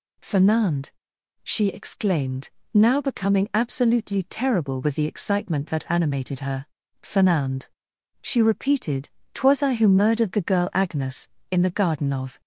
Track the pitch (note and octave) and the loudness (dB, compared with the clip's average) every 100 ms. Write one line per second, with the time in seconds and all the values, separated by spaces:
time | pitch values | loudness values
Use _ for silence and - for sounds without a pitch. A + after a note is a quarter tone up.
0 | _ _ - G3 G3 A3+ G#3 C#3 C#3 _ | _ _ -2 2 4 4 2 -2 -6 _
1 | _ _ _ _ - - G3+ G3+ - - | _ _ _ _ -8 0 -2 -2 -10 -4
2 | G#3 E3 C3 C3 - _ _ G#3 A3 C4+ | -2 0 -2 -6 -10 _ _ 4 4 2
3 | C#4 - G3 G3 G3+ G#3+ A#3+ - A#3+ A#3 | -2 -2 0 0 0 -2 -2 0 2 2
4 | - G3 - - C4 G#3+ C#3+ C3 D3 C#3+ | 0 -4 -4 -4 0 0 -2 -2 -2 -2
5 | D3+ - - G3+ G3 D3 D3 D#3+ - F3 | -4 -4 -2 -2 -2 -4 -2 -6 -2 -2
6 | D#3+ C#3 B2+ C3+ C3+ C3+ C#3 _ _ _ | 0 -2 -4 -6 -4 -6 -8 _ _ _
7 | - G3 F#3+ D#3+ C3+ C3 - _ _ _ | -4 2 4 2 0 -4 -8 _ _ _
8 | _ _ - A#3+ A3 G#3+ C4 C#4+ - C3+ | _ _ -4 0 2 0 0 0 0 -4
9 | C#3+ _ _ - C4 C#4 C#4 A#3 G#3+ F#3+ | -6 _ _ 0 2 2 0 2 4 4
10 | G#3 A3+ G#3+ G#3 - F#3 F3 - F#3+ C#3+ | 4 2 0 -2 0 0 0 -2 -2 -2
11 | C3+ - - - _ F3+ F3+ F#3+ F3+ D#3 | -4 -6 -10 -16 _ 0 0 0 -2 0
12 | C#3 C#3 C3 - | -2 -2 -6 -10